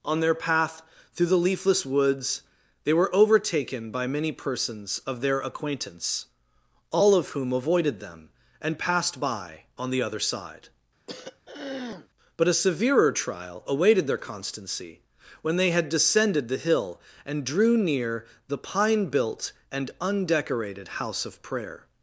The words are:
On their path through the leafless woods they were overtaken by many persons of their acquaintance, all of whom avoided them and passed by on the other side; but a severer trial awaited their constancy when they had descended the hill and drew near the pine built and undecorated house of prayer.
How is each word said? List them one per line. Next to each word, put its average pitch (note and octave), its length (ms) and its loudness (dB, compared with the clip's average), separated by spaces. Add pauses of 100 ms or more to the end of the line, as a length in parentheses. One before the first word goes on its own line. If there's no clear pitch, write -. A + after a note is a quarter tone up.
On D#3 160 0
their D#3+ 160 2
path D#3+ 460 0 (320)
through F3 140 2
the F3+ 100 2
leafless F#3+ 480 2
woods C#3 560 0 (440)
they D3+ 80 2
were F3 220 2
overtaken D#3 760 2
by B2+ 180 -4
many D3+ 240 -2
persons A2+ 720 -6
of B2+ 160 -6
their C3+ 200 0
acquaintance, B2+ 880 -6 (640)
all G3 240 6
of F3 160 2
whom C3 200 -2
avoided C3+ 480 2
them E2+ 300 -16 (320)
and D#3 180 -4
passed F3 420 0
by G#2 440 -4 (120)
on B2+ 140 -6
the B2+ 140 0
other G#2+ 160 -4
side; F2 500 -6 (1700)
but E3 140 4
a - 120 2
severer F#3 520 4
trial F2+ 520 -8
awaited E3 420 4
their B2+ 100 0
constancy F#2+ 840 -10 (400)
when E3 160 0
they F3+ 140 4
had E3+ 180 2
descended D#3 600 2
the C3 80 -2
hill A#2+ 420 0 (240)
and D3 220 -4
drew A3 320 4
near B2 480 0 (220)
the - 100 -4
pine G#3+ 480 0
built B2 480 -2 (180)
and C#3 280 -6
undecorated C#3+ 1000 -2
house A#2 260 -4
of - 180 -12
prayer. F#2+ 440 -10 (160)